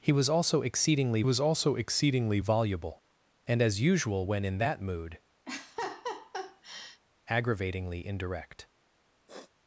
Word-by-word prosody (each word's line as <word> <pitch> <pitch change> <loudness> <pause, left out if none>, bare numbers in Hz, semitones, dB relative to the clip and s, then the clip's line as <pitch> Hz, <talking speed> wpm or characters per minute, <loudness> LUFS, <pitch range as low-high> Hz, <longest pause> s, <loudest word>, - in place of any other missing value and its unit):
He 155 - +4
was 140 -1 +4
also 160 -2 +3
exceedingly 125 -2 +2
was 130 +2 +3
also 150 -2 +2
exceedingly 120 -3 +1
voluble; 100 -5 -1 0.4
and, 120 0 0
as 110 -4 +3
usual 120 - +2
when 100 0 -2
in 95 -1 -3
that 115 -2 -1
mood, 85 -3 -8 2.1
aggravatingly 95 -7 -2
indirect. 95 -4 -8
110 Hz, 105 wpm, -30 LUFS, 95-130 Hz, 2.1 s, He